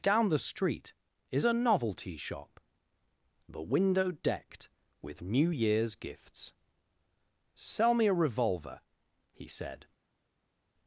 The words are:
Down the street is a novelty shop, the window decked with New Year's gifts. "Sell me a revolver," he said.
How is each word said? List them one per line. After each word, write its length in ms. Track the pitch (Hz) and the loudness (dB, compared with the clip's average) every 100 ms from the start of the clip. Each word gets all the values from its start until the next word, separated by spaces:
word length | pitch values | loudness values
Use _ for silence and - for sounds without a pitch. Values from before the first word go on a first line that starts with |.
Down 280 | 196 214 214 | 4 4 4
the 100 | 151 | 2
street 540 | - - 185 80 - _ _ _ _ | 0 -2 -2 -2 -8 _ _ _ _
is 160 | 135 | 0
a 100 | 233 | 2
novelty 640 | 233 247 180 117 92 - 78 | 2 2 2 0 -4 -8 -8
shop, 440 | - 76 73 - _ _ _ _ _ _ _ _ - | -8 -8 -10 -20 _ _ _ _ _ _ _ _ -14
the 120 | 78 | -10
window 520 | 85 143 190 185 190 | -2 2 2 2 0
decked 560 | 160 131 95 _ - - _ _ _ | -2 -2 -2 _ -20 -20 _ _ _
with 200 | 73 73 | -12 -10
New 300 | 90 123 170 | -2 2 2
Year's 460 | 151 110 107 113 | 2 2 2 0
gifts. 580 | - 76 71 - - - _ _ _ _ _ _ _ _ _ _ | -6 -10 -12 -18 -16 -16 _ _ _ _ _ _ _ _ _ _
"Sell 400 | - - - 233 | -14 -8 2 2
me 100 | 233 | 4
a 80 | 220 | 4
revolver," 680 | 180 156 110 113 90 73 64 _ _ _ _ _ | 4 2 2 0 0 -4 -14 _ _ _ _ _
he 140 | _ 82 | _ -12
said. 400 | - 73 69 - _ _ _ _ _ _ _ _ _ | -8 -8 -10 -18 _ _ _ _ _ _ _ _ _